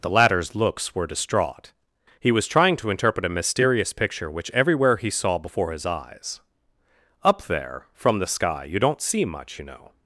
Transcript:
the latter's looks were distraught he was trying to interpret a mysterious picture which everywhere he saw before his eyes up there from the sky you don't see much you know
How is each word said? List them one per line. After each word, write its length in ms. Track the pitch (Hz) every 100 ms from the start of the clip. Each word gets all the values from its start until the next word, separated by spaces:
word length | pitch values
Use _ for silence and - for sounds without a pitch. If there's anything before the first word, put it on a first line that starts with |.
the 80 | 90
latter's 460 | 104 117 92 82
looks 400 | 104 110 - -
were 120 | 95 82
distraught 640 | 78 - 107 76 - - _ _ _ _ _
he 120 | 123
was 160 | 113 -
trying 280 | 165 185 165
to 120 | 110
interpret 360 | 95 113 - 90
a 40 |
mysterious 640 | 87 - - 127 120 92
picture 380 | - 107 - 80
which 200 | 80 -
everywhere 440 | 120 139 151 135 113
he 140 | 107
saw 280 | - 98 87
before 340 | 85 - 85
his 140 | 80 87
eyes 540 | 82 64 - - - _ _ _ _ _ _ _ _
up 200 | 190 202
there 420 | - 78 64 64 -
from 260 | _ 127 104
the 80 | 90
sky 360 | - 90 73
you 160 | 69 95
don't 220 | 131 151
see 240 | - 220 131
much 340 | 76 65 -
you 60 |
know 300 | 71 65 - _